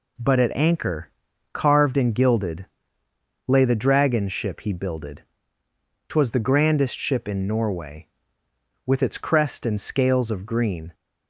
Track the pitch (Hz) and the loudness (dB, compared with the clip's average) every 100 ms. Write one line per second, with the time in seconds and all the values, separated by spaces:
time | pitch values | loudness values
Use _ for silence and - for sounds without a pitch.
0 | _ - 120 127 123 - 160 170 98 78 | _ -6 0 2 2 2 0 0 -2 -4
1 | - _ _ _ _ - 151 147 147 131 | -8 _ _ _ _ -2 2 4 4 2
2 | 123 110 127 117 95 82 92 _ _ _ | 0 2 2 2 0 -6 -12 _ _ _
3 | _ _ _ _ - 135 127 113 127 139 | _ _ _ _ 0 2 4 2 2 2
4 | 143 117 98 - 101 82 107 90 95 80 | 2 0 -2 -4 -6 -4 -6 -4 -4 -6
5 | 73 71 _ _ _ _ _ _ _ _ | -8 -12 _ _ _ _ _ _ _ _
6 | _ 156 131 123 110 139 156 147 135 - | _ 0 2 0 2 2 4 2 0 -2
7 | - 123 104 98 95 110 110 90 73 76 | -4 -4 -2 -4 -2 0 -2 -2 -8 -14
8 | - _ _ _ _ _ _ _ - 131 | -18 _ _ _ _ _ _ _ -2 0
9 | 120 - - 156 151 - 120 107 - - | 0 -2 0 0 0 -4 -4 -2 -2 0
10 | 131 127 117 98 98 117 117 87 80 - | 2 2 0 -4 -2 -2 -2 -4 -8 -16
11 | _ _ | _ _